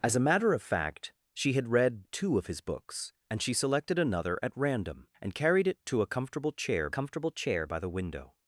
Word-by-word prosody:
As 115 +2 +4
a - - +5
matter 185 - +5
of - - +1
fact 75 -3 -2 0.2
she 140 - +2
had 135 -2 +1
read 120 -3 +3
two - - +1
of - - -2
his - - -6
books, - - -6 0.2
and 110 0 -3
she 125 - +1
selected 140 +7 +2
another 90 - +1
at 125 - -3
random 100 - -2
and 100 -1 -7
carried 180 +6 +5
it 185 - +1
to 120 -6 +2
a 100 - 0
comfortable 135 +5 -3
chair - - -1
comfortable 155 +4 -3
chair 80 - -1
by 80 +1 -4
the 90 - -5
window. 90 -2 -7
125 Hz, 210 wpm, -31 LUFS, 95-145 Hz, 0.2 s, a